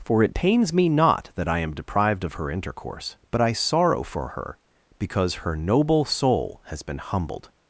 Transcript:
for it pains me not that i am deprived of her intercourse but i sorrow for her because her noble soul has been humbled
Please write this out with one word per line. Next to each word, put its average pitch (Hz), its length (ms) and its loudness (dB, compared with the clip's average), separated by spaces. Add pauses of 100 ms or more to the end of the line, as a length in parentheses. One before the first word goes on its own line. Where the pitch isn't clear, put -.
for 110 200 4
it - 140 4
pains 202 380 2
me 180 160 4
not 156 480 2
that 156 120 -2
i 85 100 0
am 82 160 -4
deprived 101 500 0
of 80 100 -6
her 76 160 -6
intercourse - 680 -8 (140)
but 113 100 2
i 117 100 4
sorrow 165 520 2
for 67 260 -6
her - 280 -10 (400)
because 92 380 0
her 82 200 -4
noble 143 480 2
soul 98 640 0
has - 160 -10
been 71 160 -8
humbled 73 520 -4 (200)